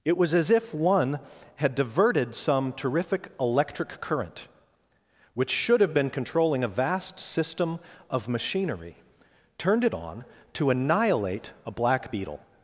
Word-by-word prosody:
It 170 +3 +2
was 175 -3 +3
as 175 0 +4
if 230 -2 +3
one 155 -3 +2 0.4
had 140 -3 0
diverted 140 - +2
some 135 0 0
terrific 165 +8 -2
electric 135 +4 -1
current - - -5 0.9
which 130 +2 -1
should 240 +1 +4
have 195 -6 +4
been 140 -2 +2
controlling 145 +1 0
a 125 - +1
vast 185 - -2
system 165 +1 -2 0.3
of 130 -3 -3
machinery, 120 - -3 0.6
turned 215 +7 +2
it 235 - +2
on 120 +2 -9 0.3
to 150 -4 0
annihilate 130 - +1
a - - -8
black 120 +3 0
beetle. 95 -9 -7
145 Hz, 140 wpm, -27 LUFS, 125-180 Hz, 0.9 s, as